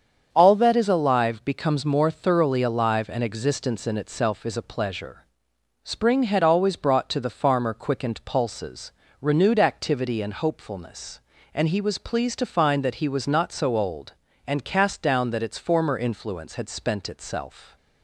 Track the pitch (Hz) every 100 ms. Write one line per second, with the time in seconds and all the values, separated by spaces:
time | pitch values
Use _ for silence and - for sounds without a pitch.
0 | _ _ _ 160 185 208 233 233 208 175
1 | 143 127 117 113 - 135 160 147 147 143
2 | 156 160 190 175 151 127 123 117 113 110
3 | 110 113 117 107 131 139 131 113 117 107
4 | - - 113 104 120 110 - - 104 92
5 | 69 - _ _ _ _ _ _ - -
6 | 226 262 233 202 165 175 196 185 143 131
7 | - 147 120 - 143 127 120 107 - 135
8 | 123 110 - 135 117 - 76 62 - _
9 | _ _ 143 147 196 220 156 - - 131
10 | 123 113 101 107 160 156 - 98 85 -
11 | - - _ _ _ - 156 196 202 196
12 | - 233 240 - 247 - 151 143 131 -
13 | 147 135 135 151 170 - 139 113 98 78
14 | 67 _ _ _ - 143 - 190 196 -
15 | 151 131 123 110 110 - - 170 160 113
16 | 120 107 110 87 78 - 110 - - 104
17 | - 80 - 90 67 - - _ _ _